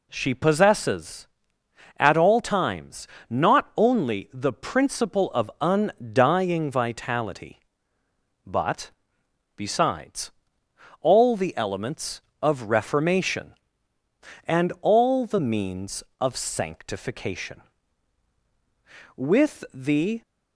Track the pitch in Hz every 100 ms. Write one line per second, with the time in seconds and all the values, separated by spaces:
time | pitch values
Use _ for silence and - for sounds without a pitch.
0 | _ - 135 123 156 151 196 208 - 92
1 | 78 - - _ _ _ _ _ - _
2 | 143 156 175 233 - 202 143 90 69 -
3 | - - - 120 175 285 - - 226 247
4 | 131 101 92 131 135 113 - 254 269 -
5 | 220 202 180 120 107 - 156 196 214 -
6 | 120 107 127 180 185 170 151 127 120 113
7 | - 120 110 - 76 - _ _ _ _
8 | _ _ _ _ - 92 85 151 - _
9 | _ _ _ _ _ - 104 - 160 85
10 | - - - _ _ _ _ _ - -
11 | 151 208 247 214 185 - 107 98 113 160
12 | - - _ _ 147 139 107 113 - 147
13 | 160 185 - - - _ _ _ _ _
14 | _ _ - - - 170 175 - - 220
15 | 247 262 233 208 127 110 95 92 98 -
16 | - _ 131 - - - 82 78 - 101
17 | - - 110 90 - - _ _ _ _
18 | _ _ _ _ _ _ _ _ _ -
19 | - - 131 220 302 - - 131 131 147
20 | 180 226 _ _ _